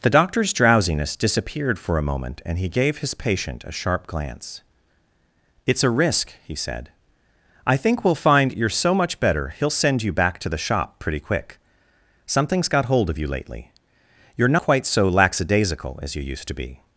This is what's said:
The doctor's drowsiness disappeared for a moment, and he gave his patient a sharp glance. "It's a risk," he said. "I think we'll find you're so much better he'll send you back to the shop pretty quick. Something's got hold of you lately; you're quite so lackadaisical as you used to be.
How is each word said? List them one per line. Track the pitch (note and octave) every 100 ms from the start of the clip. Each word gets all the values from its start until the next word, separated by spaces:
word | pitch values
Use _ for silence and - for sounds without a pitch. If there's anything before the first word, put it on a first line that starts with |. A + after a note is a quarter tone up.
The | B2
doctor's | C#3+ F#3 A3+ G#3
drowsiness | - A#2 A2+ F2 D2+ D2
disappeared | - A2 - - D3+ C#3 G2+
for | - D#2+
a |
moment, | D2 C#2 B1 -
and | - F2
he | F#2
gave | G2+ C#3 D3+
his | C#3
patient | - A#2+ F#2 - A#1+
a | -
sharp | - F2+ F2+ -
glance. | D#2+ C#2+ A#1+ - - _ _ _ _ _ _ _ _ _ _ -
"It's | B2
a | C3+
risk," | A#2 E3 - - -
he | -
said. | D2+ - A#1 C2 _ _ _ _ _ _ _ -
"I | C3+
think | A3 B3
we'll | F#3 D#3+ D#3
find | C#3+ C3+
you're | - A2+ -
so | F3
much | F#3+ F3 -
better | A2+ D2+ C#2
he'll | - D3
send | - D3 C3
you | G#2+
back | E2 F2+ F2
to | -
the | D#2+
shop | - G#2+ C2 _
pretty | - D2+
quick. | - G2 - - _ _ _ _ _ _
Something's | - C3+ C#3+ F#3 E3+
got | C#3+
hold | B2 C3 F2
of | D#2
you | C#2+
lately; | C2+ B1+ A1+ - _ _ _ _ _ _
you're | - B2 E3
quite | - C3+ -
so | - G2
lackadaisical | F#2 F#2+ - E2 G#2 G2+ D2+ C2 C2+
as | C#2
you | D2
used | C#2 C2 -
to |
be. | - B1+ B1+ _